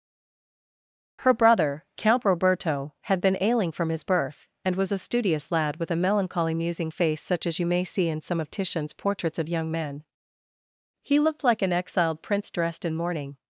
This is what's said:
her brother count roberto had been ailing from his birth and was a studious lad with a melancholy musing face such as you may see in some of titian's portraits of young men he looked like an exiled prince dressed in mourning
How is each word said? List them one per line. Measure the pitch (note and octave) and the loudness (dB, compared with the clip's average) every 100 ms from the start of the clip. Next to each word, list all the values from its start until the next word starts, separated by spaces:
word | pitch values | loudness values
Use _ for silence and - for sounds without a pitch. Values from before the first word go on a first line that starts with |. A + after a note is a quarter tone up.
| _ _ _ _ _ _ _ _ _ _ _ _ | _ _ _ _ _ _ _ _ _ _ _ _
her | C4 | 2
brother | A#3+ A3+ G#3+ D3+ C#3+ _ - | 6 6 6 2 -2 _ -2
count | G#3+ A#3+ | 2 2
roberto | G#3 F3 F#3 F#3 F3 C#3+ D3 _ | 2 2 2 2 0 -2 -6 _
had | - F#3+ | -2 0
been | F#3+ F#3 | 2 2
ailing | G#3+ A#3+ F3 | 0 0 -2
from | - E3 | -2 -2
his | D#3+ | -2
birth | - F3+ C3+ - _ _ | 0 0 0 -8 _ _
and | F#3+ F3+ | -4 -2
was | F#3+ | -2
a | F#3+ | -2
studious | - A#3+ G#3 D#3 - | -2 0 0 -2 0
lad | E3 D3+ D#3 | 0 0 -2
with | E3 | -2
a | E3+ | 0
melancholy | F3+ G#3 F#3 F3+ E3 | 2 2 0 -2 0
musing | E3 E3 E3+ D#3+ | 0 -2 -2 -4
face | - E3 D#3 | 0 0 0
such | - F3 E3+ | -2 -2 -2
as | D#3+ | 0
you | |
may | F3 F3+ | 0 0
see | F3+ - E3+ | 0 0 0
in | D#3 | -2
some | - E3+ | -2 -4
of | D#3 | -2
titian's | - F#3+ E3+ F3+ | -4 -2 -2 -4
portraits | - G3+ G3+ E3 - | -4 -4 -2 -4 -2
of | D#3+ | -2
young | E3 D#3+ | -2 -2
men | E3 D3+ C#3+ _ _ _ _ _ _ _ _ _ _ | -4 -4 -8 _ _ _ _ _ _ _ _ _ _
he | - C#4+ | 0 2
looked | D4+ D4+ | 2 2
like | C4 A3+ | 2 2
an | F#3 | 2
exiled | F3 - - E3 D#3 | 0 0 0 0 -2
prince | - G3+ - | -2 -2 -2
dressed | - E3+ E3 | -2 -2 -2
in | E3+ | -4
mourning | D#3+ E3+ E3 C#3 C#3 _ | -2 -2 -4 -6 -12 _